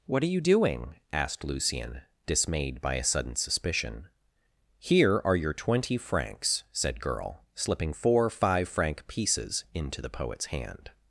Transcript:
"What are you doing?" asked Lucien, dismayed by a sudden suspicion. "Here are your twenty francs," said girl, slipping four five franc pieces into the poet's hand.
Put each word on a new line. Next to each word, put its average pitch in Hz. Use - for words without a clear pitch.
"What 135
are 165
you 185
doing?" 101
asked -
Lucien, 67
dismayed 73
by 67
a 62
sudden 60
suspicion. -
"Here 120
are 95
your 78
twenty 123
francs," -
said -
girl, 50
slipping 85
four 117
five 92
franc 78
pieces -
into 71
the -
poet's -
hand. 60